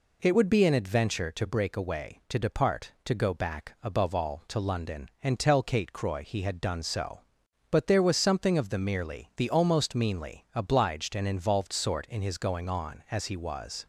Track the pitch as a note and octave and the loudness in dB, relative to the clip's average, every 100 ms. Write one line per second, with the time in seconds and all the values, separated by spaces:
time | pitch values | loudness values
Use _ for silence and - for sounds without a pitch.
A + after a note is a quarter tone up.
0 | _ _ F3+ F#3+ F#3+ G#3+ F3+ C3+ F#2+ A#2+ | _ _ 4 4 6 6 6 4 2 2
1 | A2 - E2 - G2 A#2 G2 - F2+ D#2 | 2 0 -4 -4 -2 0 -2 -2 -4 -4
2 | C2 - _ A#2+ A2 - C3 C#2+ - _ | -6 -16 _ -2 -2 2 0 0 -10 _
3 | - A2 G#2 F2+ E2+ D#2 - _ A#2 F#2+ | -4 0 0 0 -4 -6 -12 _ -4 -2
4 | F#2 F2+ D#2 C#2+ - A2 G2 F2+ E2+ D2+ | 0 0 -4 -8 -6 -4 -2 -4 -6 -10
5 | - _ C3+ B2+ D3 C#3+ - A#2+ F2 - | -12 _ -2 2 4 4 2 -2 -2 -4
6 | G2 D2 D2+ G#2+ F#2+ F2 G2+ F2 D#2+ G2+ | -4 -4 -6 -4 -4 -2 -4 -4 -4 -6
7 | - - _ _ _ _ _ D#3+ - G3 | -6 -10 _ _ _ _ _ 0 4 4
8 | F3+ D#3+ G3+ F#3+ G3 E3+ G#2 G2 F#2+ F#2+ | 4 4 2 2 2 0 0 -2 -2 -2
9 | D#2+ C#2+ - - B2 D#3 F3 E3 - A#2+ | -4 -10 -14 -4 2 4 4 2 2 0
10 | A2+ F2+ D2 - _ A#2+ G2 C3 G2+ D#2 | 0 -2 -8 -14 _ -6 2 2 2 -2
11 | - G2+ G2 F#2+ F#2+ G2+ - - A2 D#2+ | -6 -4 -2 -2 2 2 0 -4 -2 -2
12 | - A2+ G2 F2 G2+ F2 F2+ F#2 D#2 - | -4 -4 -4 -2 -4 -4 -4 -4 -6 -12
13 | _ A2 - F#2 E2 C#2 A1 - | _ -6 -4 -6 -6 -8 -10 -12